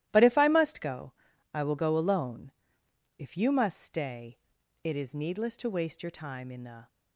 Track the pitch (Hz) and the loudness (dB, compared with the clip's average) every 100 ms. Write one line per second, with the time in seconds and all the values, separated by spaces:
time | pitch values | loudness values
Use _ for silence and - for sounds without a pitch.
0 | _ 214 240 285 294 320 311 - 147 127 | _ 6 8 8 6 6 4 -2 -6 -6
1 | 139 _ _ _ _ 151 143 147 160 156 | -12 _ _ _ _ -4 -2 0 2 2
2 | 170 196 127 113 135 _ _ _ _ _ | 2 0 0 -8 -16 _ _ _ _ _
3 | _ _ 143 165 240 277 214 - - 165 | _ _ -10 -2 0 2 0 -2 -6 -4
4 | 139 120 120 - _ _ _ _ 165 143 | -4 -8 -14 -18 _ _ _ _ -4 -4
5 | 131 147 156 180 233 - 240 185 165 - | -4 -4 -4 -4 -4 -4 -4 -2 -4 -6
6 | 170 - 151 131 127 127 120 117 113 _ | -10 -8 -10 -8 -10 -10 -12 -14 -20 _
7 | _ | _